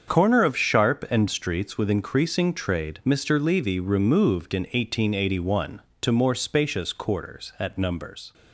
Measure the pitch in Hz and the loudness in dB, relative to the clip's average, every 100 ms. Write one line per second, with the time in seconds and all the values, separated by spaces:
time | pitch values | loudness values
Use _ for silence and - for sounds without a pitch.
0 | - 165 202 247 175 123 - 113 107 147 | 2 2 4 4 4 0 2 4 4 0
1 | - 117 104 - - 85 104 - 104 104 | 0 2 2 -2 -4 -4 -4 -2 0 0
2 | - 131 165 - 175 175 - 87 78 78 | 0 0 0 0 0 0 -2 -2 -2 -4
3 | 127 139 - 151 151 185 113 92 92 101 | 0 0 0 0 2 0 0 -2 0 2
4 | 101 175 185 90 85 95 90 123 113 - | 4 4 4 0 -2 -4 -2 -4 -2 -2
5 | 107 98 98 95 87 101 78 - _ _ | 0 0 -2 -2 0 -2 -2 -10 _ _
6 | - 117 127 123 - 147 147 98 85 - | 0 2 2 0 -2 -2 0 -4 -6 -6
7 | - 92 - 69 - - 95 - 92 87 | -4 -4 -6 -16 -18 -8 -6 -2 -2 -2
8 | - - - _ _ | -8 -14 -20 _ _